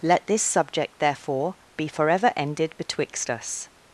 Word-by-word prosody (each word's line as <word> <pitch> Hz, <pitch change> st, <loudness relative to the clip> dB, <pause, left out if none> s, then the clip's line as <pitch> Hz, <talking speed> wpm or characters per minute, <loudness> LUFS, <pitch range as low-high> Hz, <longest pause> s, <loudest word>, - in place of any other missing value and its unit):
Let 175 Hz, +1 st, +4 dB
this 215 Hz, +2 st, +3 dB
subject, 165 Hz, -5 st, +1 dB
therefore, 145 Hz, +3 st, 0 dB, 0.2 s
be 155 Hz, -, -2 dB
forever 165 Hz, +10 st, +3 dB
ended 150 Hz, +2 st, -2 dB
betwixt -, -, -3 dB
us. -, -, -4 dB
160 Hz, 135 wpm, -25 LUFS, 150-180 Hz, 0.2 s, Let